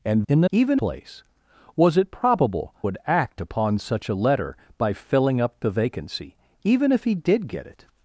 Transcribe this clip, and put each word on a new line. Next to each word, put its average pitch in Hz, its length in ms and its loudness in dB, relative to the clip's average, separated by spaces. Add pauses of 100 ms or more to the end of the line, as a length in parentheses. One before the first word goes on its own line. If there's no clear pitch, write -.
And 107 240 2
in 147 140 4
the 180 80 2
even 254 280 2
place, - 460 -6 (520)
was 165 220 4
it 196 140 0
probable 143 680 0
would 98 260 -4
act 156 340 -2
upon 107 380 -2
such - 300 -6
a 107 60 -2
letter 101 420 -2 (200)
by 107 160 0
filling 135 480 0
up - 200 -4
the 110 100 -2
vacancy, 92 640 -6 (280)
even 262 280 2
if 254 140 0
he 220 100 0
did 175 320 0
get 78 200 -10
it? - 180 -20 (200)